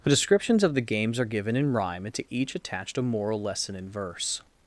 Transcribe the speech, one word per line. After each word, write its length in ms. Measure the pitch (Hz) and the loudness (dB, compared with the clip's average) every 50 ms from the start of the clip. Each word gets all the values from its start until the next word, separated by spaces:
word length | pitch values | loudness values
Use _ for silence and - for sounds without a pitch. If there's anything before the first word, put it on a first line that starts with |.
| - | 4
The 60 | |
descriptions 560 | 143 143 131 - - 202 202 - - 233 214 202 | 4 4 4 6 4 4 4 6 4 4 6 6
of 120 | 170 143 | 4 4
the 60 | 135 | 2
games 380 | 120 110 110 107 110 113 117 123 | 0 2 0 2 2 0 0 0
are 60 | 123 | -2
given 320 | 110 117 104 98 110 117 | 0 -2 -2 0 0 0
in 160 | 131 147 143 123 | 2 2 2 2
rhyme, 320 | 113 95 90 87 90 95 | 2 0 0 -2 -4 -6
and 80 | 107 - | -6 -6
to 100 | - - _ | -8 -8 _
each 240 | 107 123 135 131 - | -4 -4 -4 -4 -4
attached 440 | 185 - - - 92 95 - - | -10 -8 -8 -8 -8 -8 -6 -4
a 40 | 135 | -4
moral 400 | 127 123 117 107 101 107 110 107 | -2 0 -2 0 0 0 -2 -2
lesson 320 | 104 101 98 - - - 98 | -2 -4 -4 -4 -6 -6 -8
in 160 | 92 92 95 | -10 -10 -10
verse. 520 | 101 104 98 90 82 - - - - - - _ _ _ _ | -8 -8 -8 -8 -6 -6 -6 -6 -6 -6 -10 _ _ _ _